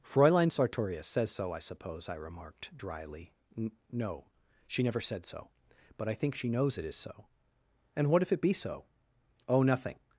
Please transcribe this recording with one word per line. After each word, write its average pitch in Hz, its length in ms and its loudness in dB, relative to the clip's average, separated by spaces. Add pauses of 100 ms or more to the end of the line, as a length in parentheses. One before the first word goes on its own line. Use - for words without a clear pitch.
"Fräulein 165 480 6
Sartorius 104 580 0
says 117 260 0
so, 92 220 -4
I 82 60 -6
suppose," 82 520 -8
I 87 60 -6
remarked, 82 640 -14
dryly. 80 560 -10 (240)
"N 110 140 -4 (200)
no; 104 360 -4 (400)
she - 160 -2
never 117 180 0
said - 240 -6
so; - 260 -10 (460)
but 110 120 -4
I 110 60 -2
think 143 200 -2
she - 140 -4
knows 127 280 0
it 80 80 -6
is 78 120 -6
so." - 300 -12 (680)
"And 147 140 2
what 175 140 6
if 180 100 0
it 160 80 0
be 190 120 4
so?" 73 340 -6 (600)
"Oh, 131 160 6
nothing! 127 380 2 (180)